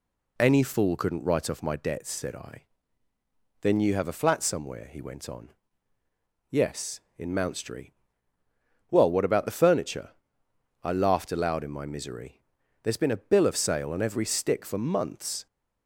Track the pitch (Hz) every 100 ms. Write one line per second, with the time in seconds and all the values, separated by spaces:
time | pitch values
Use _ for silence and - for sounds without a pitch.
0 | _ _ _ _ 127 139 131 - 98 85
1 | 92 82 76 82 - - 78 76 82 73
2 | - - 69 - - - _ _ _ _
3 | _ _ _ _ _ _ 104 107 104 98
4 | 85 - 160 160 - 82 69 60 62 76
5 | 65 67 - 60 57 _ _ _ _ _
6 | _ _ _ _ _ 120 120 - - -
7 | _ - 85 95 90 - - 62 69 _
8 | _ _ _ _ _ _ _ _ _ 175
9 | 95 90 95 104 110 - 170 151 76 -
10 | - _ _ _ _ _ _ _ 87 92
11 | 98 90 - 85 85 80 73 71 71 73
12 | 69 60 58 _ _ _ _ _ 110 113
13 | 151 107 _ 202 131 - - 78 71 85
14 | 110 107 110 - - - - 98 127 190
15 | - - - - - _ _ _